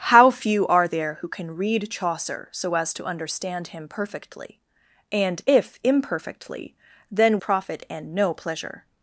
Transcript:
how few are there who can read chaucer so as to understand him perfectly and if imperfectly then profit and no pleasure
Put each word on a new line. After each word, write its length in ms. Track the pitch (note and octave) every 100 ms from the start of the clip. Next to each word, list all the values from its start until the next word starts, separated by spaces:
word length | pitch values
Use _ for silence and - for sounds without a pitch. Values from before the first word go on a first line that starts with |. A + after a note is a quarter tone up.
how 260 | - A#3+ B3+
few 340 | B3 G#3+ G#3
are 220 | F#3 F3+ F3
there 320 | E3 D#3 D3+
who 60 | E3+
can 280 | - E3
read 360 | D#3+ G#3 A3+ G#3
chaucer 580 | - F3+ E3 - C3+ -
so 220 | - F3+
as 180 | E3+ D#3+
to 100 | -
understand 640 | - E3+ D#3 - F#3 F3+ E3+
him 200 | D#3+ D#3
perfectly 720 | - G3+ - - - - - _ _ _ _ _
and 320 | G#3 F#3+ F3
if 320 | - C4+ - -
imperfectly 960 | B3 C#4 - D#3+ - - - - - _ _ - _
then 300 | G3 A3+ G#3
profit 500 | - F#3+ - D#3+ -
and 240 | D#3+ D#3
no 200 | F3 G3
pleasure 520 | D#3+ E3 D#3+ - - _ _